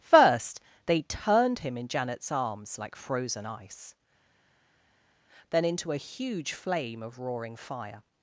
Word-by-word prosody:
First 325 Hz, -2 st, +8 dB, 0.3 s
they 165 Hz, -3 st, +4 dB
turned 235 Hz, -, +3 dB
him 130 Hz, -5 st, -5 dB
in 120 Hz, +1 st, -7 dB
Janet's 120 Hz, +3 st, -3 dB
arms 110 Hz, -7 st, -3 dB
like 105 Hz, -, -9 dB
frozen 125 Hz, -5 st, -3 dB
ice, 110 Hz, -3 st, -11 dB, 1.6 s
then 165 Hz, 0 st, +4 dB
into 170 Hz, -1 st, -1 dB
a -, -, -1 dB
huge 180 Hz, -, -5 dB
flame 135 Hz, -12 st, -3 dB
of 115 Hz, +3 st, -11 dB
roaring 120 Hz, -2 st, -6 dB
fire. -, -, -10 dB
125 Hz, 130 wpm, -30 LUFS, 115-170 Hz, 1.6 s, First